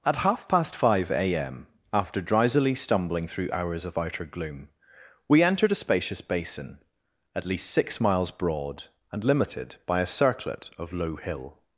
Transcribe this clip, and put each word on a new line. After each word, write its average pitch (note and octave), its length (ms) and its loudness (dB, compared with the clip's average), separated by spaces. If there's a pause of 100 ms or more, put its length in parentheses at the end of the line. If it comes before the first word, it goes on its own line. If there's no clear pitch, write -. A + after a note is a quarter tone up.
At D3 220 0
half G#3 240 0
past E3+ 260 2
five G2 360 2
A.M., C#2+ 560 -2 (260)
after G2+ 300 -2
drowsily B2 520 2
stumbling E2+ 520 0
through - 260 -4
hours E2+ 340 -2
of F2 140 -4
outer E2 260 -6
gloom, D2+ 440 -10 (600)
we D3+ 140 8
entered F#3+ 300 2
a - 80 0
spacious F#2 400 0
basin E2 580 -4 (560)
at E2+ 120 -4
least F#2+ 240 2
six - 300 2
miles F#2+ 300 2
broad, D2 540 -4 (280)
and G#2 100 -6
limited B2 540 -2 (100)
by F2+ 140 0
a F2+ 60 0
circlet - 680 0
of E2+ 160 -10
low E2+ 240 -4
hill. C#2 420 -10 (180)